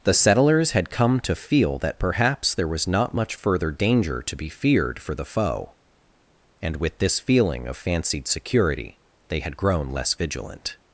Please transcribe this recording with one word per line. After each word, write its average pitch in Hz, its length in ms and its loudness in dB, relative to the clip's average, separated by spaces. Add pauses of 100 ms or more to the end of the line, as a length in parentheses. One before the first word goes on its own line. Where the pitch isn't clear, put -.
The 92 100 2
settlers 147 580 4
had 92 180 0
come 123 320 2
to 87 140 -2
feel 87 440 0
that - 200 -4
perhaps 117 560 0
there 85 120 -2
was 80 200 -2
not 98 260 0
much 113 220 -4
further 87 360 0
danger 90 520 0
to - 120 -8
be 76 140 -8
feared 92 500 0
for - 140 -8
the 73 120 -6
foe, 60 500 -4 (880)
and 80 160 -4
with 78 220 -4
this - 200 0
feeling 85 480 2
of 64 100 -8
fancied 82 500 -4
security 78 720 -2 (280)
they 80 140 -4
had 71 140 -8
grown 82 360 0
less 67 220 -2
vigilant. - 640 -8 (160)